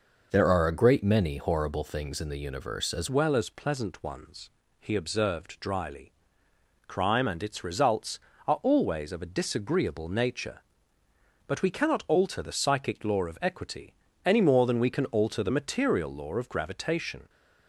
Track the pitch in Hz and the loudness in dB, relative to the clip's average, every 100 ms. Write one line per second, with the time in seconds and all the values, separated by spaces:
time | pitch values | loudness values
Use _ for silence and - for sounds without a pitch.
0 | _ _ _ 98 87 90 80 82 120 135 | _ _ _ 4 6 6 4 6 6 6
1 | 101 107 82 69 - 80 76 78 76 78 | 4 4 2 -2 -2 0 0 -4 -4 -6
2 | 73 69 78 71 71 - 60 50 - - | -6 -6 -6 -6 -6 -8 -8 -6 -4 -4
3 | 85 135 156 135 107 - 143 139 104 - | 0 0 2 2 0 -6 -6 -4 -6 -6
4 | 78 67 85 85 - _ _ _ - 104 | -10 -10 -16 -20 -20 _ _ _ -4 -4
5 | 78 107 107 82 - - 98 95 78 71 | -2 0 0 0 -8 -10 -4 -4 -6 -12
6 | 67 _ _ _ _ _ _ _ - - | -18 _ _ _ _ _ _ _ -10 -2
7 | 95 113 127 85 104 - 90 90 135 107 | 2 2 0 -2 -6 -8 -8 2 2 2
8 | - - _ _ - 151 247 285 110 80 | -4 -12 _ _ -2 0 4 2 2 -2
9 | 76 85 87 92 - 117 101 180 104 78 | -6 -8 -8 -6 -4 -6 -2 -2 -2 -4
10 | 82 101 123 - - - _ _ _ _ | -4 -2 -2 -4 -12 -14 _ _ _ _
11 | _ _ _ _ - 143 185 - 311 277 | _ _ _ _ -8 -2 -2 0 0 0
12 | - 165 190 - 80 - - 139 127 - | 2 2 2 -4 -8 -2 0 0 -2 -4
13 | 107 101 85 90 180 - - - - _ | -2 0 -2 -4 -4 -4 -12 -12 -16 _
14 | _ _ 180 226 170 127 123 120 123 - | _ _ 2 6 8 6 6 4 2 0
15 | 135 107 107 - 95 139 - - 269 135 | 0 0 0 0 -2 -2 -2 -2 0 0
16 | 73 71 73 101 123 90 78 - - 165 | -2 -8 -6 -6 -4 -6 -6 -6 -4 -4
17 | - - - _ _ _ | -6 -12 -18 _ _ _